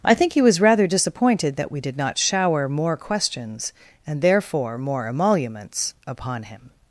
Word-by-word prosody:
I 230 - +6
think 350 +3 +1
he 290 - +3
was 230 -8 +6
rather 215 -1 +6
disappointed 190 - +1
that 145 - -5
we 145 - -7
did 135 -1 -7
not 135 -2 -4
shower 175 -7 +2
more 155 +4 -2
questions, 120 - -4 0.4
and 150 -2 -6
therefore 170 - +1
more 130 -2 -5
emoluments, 125 - -1
upon 125 -2 -8
him. 110 +4 -20
150 Hz, 165 wpm, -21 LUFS, 125-200 Hz, 0.4 s, I